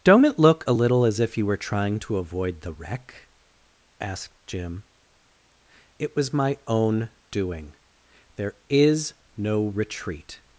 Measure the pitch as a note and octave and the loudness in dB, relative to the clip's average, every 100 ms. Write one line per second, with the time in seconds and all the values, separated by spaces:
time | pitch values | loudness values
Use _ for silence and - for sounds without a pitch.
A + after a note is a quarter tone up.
0 | - G#3+ D4 - D#3+ D#3+ - A#2 A#2+ B2 | 8 8 6 6 4 4 0 2 4 4
1 | A#2+ G#2 A2+ - G2+ G2+ - G#2 G2+ G#2 | 2 2 -2 0 -2 -2 -4 -2 -2 -2
2 | - G2+ E2+ F2 F#2 D#2+ F2 D2+ - B2 | -4 -6 -4 -4 -4 -6 -12 -12 -10 -12
3 | - - - _ _ _ _ _ _ _ | -12 -20 -20 _ _ _ _ _ _ _
4 | G#2 F#2 - _ - F#2 F2 F2 - _ | -10 -10 -14 _ -12 -10 -8 -12 -16 _
5 | _ _ _ _ _ _ _ _ _ _ | _ _ _ _ _ _ _ _ _ _
6 | D3+ - C3+ D3 C#3 C#3 - A2+ A2 A2 | -6 -4 -2 0 0 -2 -2 0 2 0
7 | A2+ _ _ G#2 F#2+ E2 D2+ - _ _ | -4 _ _ -4 -4 -6 -12 -20 _ _
8 | _ _ _ - G2+ - _ C#3 D3 D#3 | _ _ _ -10 -10 -10 _ 2 4 2
9 | D3+ _ _ - G#2 G#2+ G#2+ G2+ G#2 - | -6 _ _ -8 -2 -2 -2 -4 -6 -6
10 | - D#2 - - _ | -10 -12 -14 -20 _